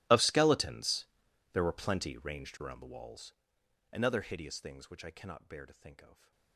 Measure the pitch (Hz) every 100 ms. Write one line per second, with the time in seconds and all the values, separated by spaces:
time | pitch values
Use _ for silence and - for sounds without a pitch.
0 | _ 117 - 151 156 - - 57 - -
1 | - _ _ _ _ - 85 - - 95
2 | 78 60 73 73 67 - 67 62 127 123
3 | 117 113 - _ _ _ _ _ _ -
4 | 123 117 - 87 73 - 78 69 - 85
5 | 85 - 98 80 - 78 69 - 78 71
6 | - - _ _ _